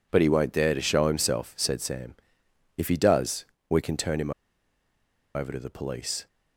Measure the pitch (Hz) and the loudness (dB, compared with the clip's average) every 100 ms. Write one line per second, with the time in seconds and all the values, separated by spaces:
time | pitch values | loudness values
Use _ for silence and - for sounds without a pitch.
0 | _ 92 78 78 71 78 78 69 - 78 | _ 4 6 4 2 2 0 0 0 2
1 | 78 78 - 60 - - - 64 - 65 | 2 0 -2 -2 -6 -6 -4 -4 -6 -8
2 | 62 - _ _ _ _ _ - 87 85 | -10 -18 _ _ _ _ _ -8 -2 4
3 | 104 76 64 - - _ _ 82 - 76 | 4 4 0 -8 -12 _ _ 0 0 -4
4 | 87 76 73 71 _ _ _ _ _ _ | -2 -2 -4 -8 _ _ _ _ _ _
5 | _ _ _ 71 67 65 65 - 67 60 | _ _ _ -8 -6 -8 -10 -10 -8 -8
6 | - - - _ _ | -8 -10 -12 _ _